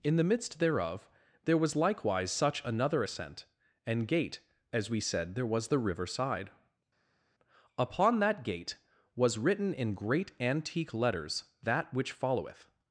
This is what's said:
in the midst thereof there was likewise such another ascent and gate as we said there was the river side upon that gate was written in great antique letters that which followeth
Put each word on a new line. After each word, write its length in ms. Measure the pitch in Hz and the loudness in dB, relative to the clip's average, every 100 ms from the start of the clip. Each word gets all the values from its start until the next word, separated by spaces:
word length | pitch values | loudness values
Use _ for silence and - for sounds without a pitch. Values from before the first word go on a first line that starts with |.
in 120 | 147 | 2
the 80 | 165 | 4
midst 360 | 170 240 - 156 | 4 2 0 0
thereof 500 | 165 135 82 92 - _ _ _ | 2 2 0 -4 -12 _ _ _
there 120 | - 160 | 2 4
was 180 | 156 | 4
likewise 560 | 151 175 214 107 92 92 | 4 2 2 2 2 0
such 320 | - 147 - | 2 0 0
another 380 | 123 113 139 156 | -4 0 2 0
ascent 440 | 101 - 78 - - _ _ _ | -2 -4 -10 -12 -20 _ _ _
and 220 | - 117 110 | -4 -2 0
gate 340 | 165 117 - _ _ _ | 0 -2 -8 _ _ _
as 180 | 117 104 | -4 -2
we 100 | 113 | -2
said 360 | - 92 85 | -2 -2 -2
there 100 | 104 | -4
was 220 | 120 113 113 | -2 -2 0
the 120 | 143 | 0
river 280 | 107 87 90 | 0 -2 -4
side 440 | - 135 95 98 _ _ _ _ _ _ _ _ _ _ _ _ - | -4 -4 -4 -8 _ _ _ _ _ _ _ _ _ _ _ _ -2
upon 420 | 127 - 208 233 | -2 4 4 4
that 240 | 208 208 | 2 0
gate 320 | 113 85 87 - _ _ _ | -4 -4 -6 -12 _ _ _
was 240 | - 120 110 | 0 2 2
written 360 | 135 202 202 | 0 0 -2
in 200 | 147 113 | 0 -2
great 380 | 98 101 147 196 _ | -2 0 0 -2 _
antique 540 | 120 147 151 170 160 | 0 0 -2 -4 -4
letters 560 | 113 120 92 76 - - _ | 0 0 0 -6 -8 -10 _
that 300 | - 131 - | -2 -2 -2
which 200 | 127 131 | -4 -4
followeth 560 | - 131 120 69 - - _ _ | -4 -2 0 -2 -12 -20 _ _